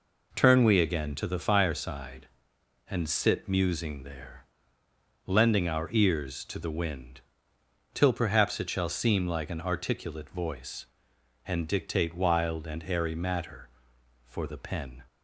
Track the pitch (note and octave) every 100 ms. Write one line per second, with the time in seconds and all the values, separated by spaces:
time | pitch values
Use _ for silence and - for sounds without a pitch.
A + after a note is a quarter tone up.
0 | _ _ _ - C3 B2+ A2+ G2 D#2+ E2
1 | D2 D2 F#2 F2 - G2+ F#2 D#2 - C#2
2 | C2+ C2+ - _ _ _ _ _ _ F#2+
3 | D#2 - A#2 F2+ - F#2+ F#2+ E2 D#2+ C#2+
4 | C#2 C2+ - - _ _ _ _ _ _
5 | _ _ - G2 A#2 G#2 F2 D#2+ E2 A2
6 | G2+ D#2 C2+ - - - E2 D#2+ E2 C#2+
7 | A#1+ B1+ _ _ _ _ _ _ _ -
8 | C#3 A#2 G#2+ G#2+ G#2 - F2+ - E2+ -
9 | A#2+ G2+ F2+ E2 D2+ E2 F2+ F2+ - B2
10 | E2+ D2+ D2 F2+ E2+ C#2 C2 - - _
11 | _ _ _ _ - E2+ D#2 G2 - G2+
12 | E2 E2+ F2+ E2+ E2+ D#2+ D#2 D#2+ D#2+ F2
13 | E2 E2 F2+ F2+ - - - _ _ _
14 | _ _ _ - D#2 D2 - F2 C#2 B1
15 | - _